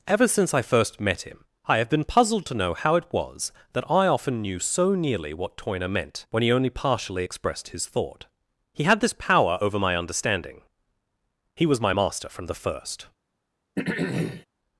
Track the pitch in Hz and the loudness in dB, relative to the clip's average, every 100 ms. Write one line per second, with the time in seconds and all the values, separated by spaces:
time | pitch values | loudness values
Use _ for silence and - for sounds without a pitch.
0 | - 208 254 - 180 139 - 120 107 - | 0 4 4 4 2 0 2 2 2 0
1 | 101 85 - - _ _ - 117 117 156 | -2 -2 -6 -16 _ _ 0 0 2 0
2 | 147 233 226 220 - 120 90 82 156 170 | 4 4 4 0 -2 -2 0 0 2 0
3 | - 98 67 65 - - _ 123 - 170 | 0 -4 -4 -8 -10 -10 _ -8 0 2
4 | 190 139 - 120 104 90 - - 185 190 | 4 2 0 -4 -4 -4 -2 0 2 2
5 | 156 104 73 80 90 - - 92 90 98 | 0 -2 -4 -6 -8 -6 -6 -4 -2 -4
6 | 73 - - 113 117 127 127 - 143 120 | -4 -12 -4 0 2 2 2 -2 -2 0
7 | - 92 90 - 87 78 - 110 - 120 | -2 -6 -6 -4 -6 -6 -12 -10 -4 -4
8 | 76 - - _ _ _ _ - 156 220 | -4 -10 -20 _ _ _ _ -2 2 4
9 | 240 - - 180 98 90 104 101 95 87 | 2 -2 2 4 4 2 0 2 0 0
10 | 87 - 123 95 71 - _ _ _ _ | -2 -4 -2 -2 -4 -16 _ _ _ _
11 | _ _ _ _ _ - 165 123 107 95 | _ _ _ _ _ -2 2 2 2 2
12 | 92 - - - 87 85 92 69 - - | 2 -2 -12 -12 -8 -4 -4 -6 -10 -14
13 | - _ _ _ _ _ _ - - 160 | -16 _ _ _ _ _ _ -6 -4 -4
14 | 185 135 - - _ _ _ | -4 -2 -4 -6 _ _ _